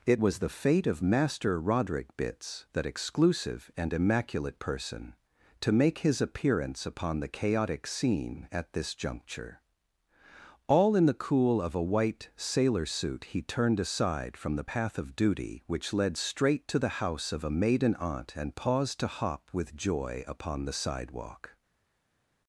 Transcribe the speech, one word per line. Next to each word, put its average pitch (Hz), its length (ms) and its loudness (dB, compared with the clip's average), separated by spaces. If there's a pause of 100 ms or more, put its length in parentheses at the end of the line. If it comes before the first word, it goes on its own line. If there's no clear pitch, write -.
It 120 120 6
was 104 220 2
the 82 100 0
fate 170 380 2
of 85 160 0
Master 107 560 2
Roderick 90 560 0
Bitts, - 560 -6
that 76 160 -2
exclusive - 880 0
and 82 160 0
immaculate 87 680 0
person, 58 540 -8 (440)
to 110 140 0
make 143 260 4
his 147 220 2
appearance 90 680 0
upon 80 320 -2
the 71 80 -4
chaotic 107 580 -2
scene 78 680 -2
at 87 220 -6
this - 200 -4
juncture. 60 640 -8 (1080)
All 196 260 6
in 180 120 8
the 131 120 4
cool 123 420 4
of 85 140 -2
a 87 80 2
white 107 540 0
"sailor 117 500 2
suit," - 380 -4
he - 180 -4
turned 117 380 2
aside 82 560 -2
from 78 180 -4
the 73 160 -4
path 113 300 -4
of 67 180 -8
duty 64 500 0
which - 280 -2
led 98 240 2
straight - 500 0
to 151 100 0
the 120 220 -2
house 85 320 -2
of 78 100 -4
a 76 120 -2
maiden 110 420 4
aunt 73 400 -6
and 73 200 -6
paused 131 440 -2
to 123 60 0
hop 90 480 -4
with 82 240 -4
joy 65 500 -2
upon 73 380 -4
the 69 80 -4
sidewalk. 62 840 -8 (920)